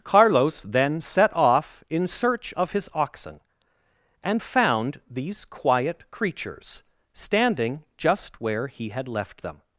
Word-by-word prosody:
Carlos 195 - +6
then 135 +9 +1
set 195 +6 +3
off 155 -1 +3
in 170 +3 0
search 240 +6 -1
of 180 0 -1
his 200 -2 -3
oxen, 125 - -4 0.8
and 210 +4 0
found 140 - +2
these 140 +12 -8
quiet 125 +7 0
creatures - - -6 0.3
standing 185 - 0
just 190 - -1
where 110 +4 -2
he 115 -4 -9
had 130 +4 -7
left 105 -4 -7
them. - - -11
155 Hz, 130 wpm, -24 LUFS, 125-200 Hz, 0.8 s, Carlos